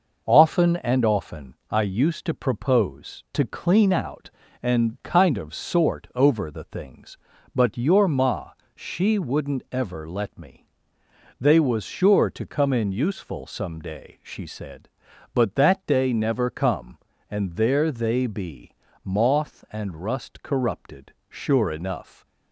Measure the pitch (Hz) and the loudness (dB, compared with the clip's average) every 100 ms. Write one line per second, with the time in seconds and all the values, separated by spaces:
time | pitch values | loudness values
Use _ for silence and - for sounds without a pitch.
0 | _ _ - 123 160 - 175 170 120 127 | _ _ 4 6 6 4 2 2 0 2
1 | 110 104 - 78 67 - _ 107 107 95 | 2 0 -2 -12 -14 -18 _ -2 0 2
2 | 156 - - 147 - 120 - 123 92 69 | 0 0 -6 -4 -4 -2 2 2 2 -4
3 | - - _ - 135 - 170 208 202 170 | -18 -20 _ -4 -4 -2 2 4 4 2
4 | 90 143 - _ _ _ 123 123 117 110 | -2 -12 -20 _ _ _ 0 2 0 -2
5 | - 180 190 104 78 - - 175 147 76 | 0 4 4 0 -6 -12 -2 2 2 -2
6 | - 123 143 110 80 80 - 90 69 64 | -8 2 2 2 -6 -8 -8 -10 -10 -16
7 | - - _ _ _ 127 123 - 127 196 | -20 -20 _ _ _ 0 0 0 2 4
8 | 190 135 131 85 67 _ _ - - - | 4 2 0 -2 -8 _ _ -18 -14 -2
9 | 196 214 139 143 143 135 - 127 107 85 | 0 0 0 -2 -2 -6 -4 -6 -4 -6
10 | 78 95 104 - 71 - _ _ _ _ | -6 -6 -6 -10 -18 -18 _ _ _ _
11 | _ _ - _ 135 165 139 113 - - | _ _ -20 _ 4 4 4 -2 -4 0
12 | 190 190 104 - 101 - 143 127 104 95 | 4 4 2 -2 -8 -2 0 0 0 -2
13 | 170 - - 85 - - 90 80 80 76 | -2 -4 -10 -10 -10 -8 -6 -6 -10 -12
14 | - - - - 85 - 71 67 - _ | -14 -20 -16 -12 -12 -12 -14 -14 -20 _
15 | _ - - - 113 - 147 190 - 131 | _ -20 -4 0 0 2 2 2 0 0
16 | 131 117 107 110 123 - 135 85 62 - | 2 0 0 0 -2 0 0 0 -8 -20
17 | _ _ _ 104 95 87 113 139 160 117 | _ _ _ -4 -2 0 0 2 0 -2
18 | 113 123 127 104 90 65 58 _ _ _ | -2 0 -2 -4 -8 -10 -18 _ _ _
19 | 98 95 120 147 151 _ - 107 101 80 | -4 0 2 0 -2 _ -12 -8 -8 -6
20 | 95 131 - - - 135 120 87 - 69 | -6 -6 -8 -20 -4 -2 0 -4 -12 -18
21 | - _ _ - - 135 95 78 92 92 | -18 _ _ -12 0 2 2 -2 -6 -6
22 | - - _ _ _ | -10 -20 _ _ _